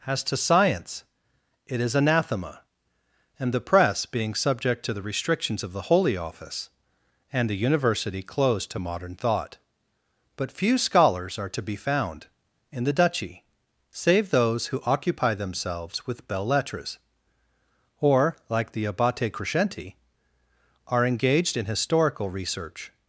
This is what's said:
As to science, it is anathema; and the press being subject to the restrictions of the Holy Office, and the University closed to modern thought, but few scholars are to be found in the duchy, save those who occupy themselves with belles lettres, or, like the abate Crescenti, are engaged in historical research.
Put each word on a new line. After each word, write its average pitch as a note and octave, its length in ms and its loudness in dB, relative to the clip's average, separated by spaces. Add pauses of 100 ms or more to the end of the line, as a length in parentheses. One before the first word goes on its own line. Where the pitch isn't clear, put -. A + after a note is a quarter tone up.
As C3+ 160 -4
to - 140 -4
science, E3 640 2 (640)
it B2 120 -2
is A#2 140 0
anathema; C#3+ 680 0 (760)
and B2 160 -2
the B2 80 0
press D#3 460 4
being A2 260 -4
subject B2 500 -2
to A#2+ 100 -4
the G2+ 80 -6
restrictions G#2+ 640 -4
of F#2 100 -10
the F#2+ 200 0
Holy E3+ 240 4
Office, - 540 -10 (600)
and B2 160 0
the G2+ 140 -2
University A2+ 640 0
closed B2+ 480 0
to - 80 -6
modern F2 400 -6
thought, G#2 400 -2 (800)
but C3+ 160 -6
few A#3 240 2
scholars G2 600 4
are G2 120 -6
to - 120 -6
be G2+ 140 -6
found G2+ 520 -4 (440)
in B2 140 -6
the C#3 80 2
duchy, E3+ 520 0 (460)
save F#3 400 2
those A#2 360 2
who B2+ 180 -4
occupy C3+ 500 0
themselves F2+ 720 -6
with - 220 -8
belles G2+ 200 -4
lettres, B2 500 -2 (1000)
or, C#3+ 380 4 (140)
like A2+ 220 -2
the A2 120 -2
abate A#2+ 480 0
Crescenti, G#2 640 -4 (920)
are B2 180 2
engaged C3 500 0
in A2 100 -4
historical A2 640 0
research. F2+ 640 -10 (180)